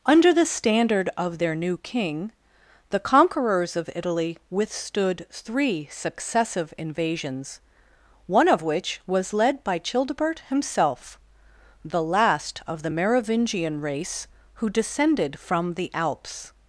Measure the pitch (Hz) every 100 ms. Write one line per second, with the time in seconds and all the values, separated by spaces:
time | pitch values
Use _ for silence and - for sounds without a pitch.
0 | - 320 349 330 330 - 233 220 233 202
1 | 185 - 180 165 170 160 175 175 - 247
2 | 180 151 208 _ _ _ _ _ _ 196
3 | - 269 349 311 240 185 190 175 165 175
4 | 175 170 165 165 _ 185 214 - - 208
5 | 190 180 - - - 247 285 165 147 -
6 | 170 - - 233 233 185 156 - 160 151
7 | 165 165 147 131 139 - _ _ _ _
8 | _ _ - 196 339 160 160 156 - -
9 | - 190 185 208 240 277 - 175 - 247
10 | 269 285 311 330 - 269 - - 156 123
11 | - - _ _ _ _ - _ 160 170
12 | 160 190 220 147 - - - 160 156 160
13 | 190 247 214 226 233 196 165 151 147 143
14 | 180 - - - _ - 220 226 220 -
15 | 302 294 147 143 - 170 175 175 175 147
16 | 160 123 - - - _